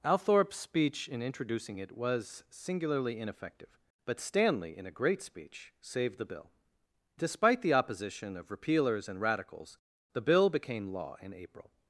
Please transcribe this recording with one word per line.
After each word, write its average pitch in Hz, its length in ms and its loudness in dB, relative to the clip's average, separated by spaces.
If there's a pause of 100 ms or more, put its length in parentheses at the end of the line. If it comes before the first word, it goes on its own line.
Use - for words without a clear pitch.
Althorp's 196 520 4
speech - 520 0
in 120 140 -6
introducing 117 560 -4
it 98 140 -8
was 120 580 -2
singularly 147 680 -2
ineffective; - 580 -10 (260)
but - 160 -2
Stanley 123 560 2
in 95 120 -10
a 87 40 -10
great 160 300 0
speech - 580 -16
saved - 380 -4
the 113 80 -4
Bill. 82 240 -14 (720)
Despite 226 420 2
the 165 140 4
opposition 101 600 -2
of 87 140 -10
Repealers 120 580 2
and 95 140 -6
Radicals 98 560 -2 (360)
the 123 80 -2
Bill 175 280 6
became 120 400 -2
law 90 320 -6
in 95 140 -12
April. - 360 -16 (200)